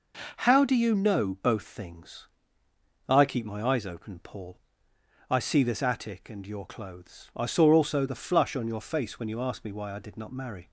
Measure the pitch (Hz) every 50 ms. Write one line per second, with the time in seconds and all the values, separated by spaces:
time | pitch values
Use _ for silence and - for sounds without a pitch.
0 | _ _ _ - - - - - - 240 262 277 285 247 269 240 233 233 220 196
1 | 196 208 196 143 107 95 95 - - 123 113 104 - - - - 98 85 85 82
2 | - - - - - _ _ _ _ _ _ _ _ _ _ _ _ _ _ _
3 | _ - 131 139 139 123 - 127 113 107 101 104 107 123 135 120 101 95 87 85
4 | - 110 92 87 _ - - 101 92 90 90 _ _ _ _ _ _ _ _ _
5 | _ _ _ _ _ _ 131 127 - - - 147 127 120 113 - 139 127 117 -
6 | - 113 98 - _ - 113 101 95 98 104 101 98 - - - 104 95 90 90
7 | 87 - - - - - _ - 120 113 - - 160 151 156 160 147 - - 143
8 | 135 127 127 - - - 180 170 139 - - 131 113 113 113 110 - - - 156
9 | 120 107 - - 117 110 110 117 127 131 120 - - 110 101 104 104 101 98 104
10 | 95 107 98 110 110 - 127 131 131 123 107 90 87 _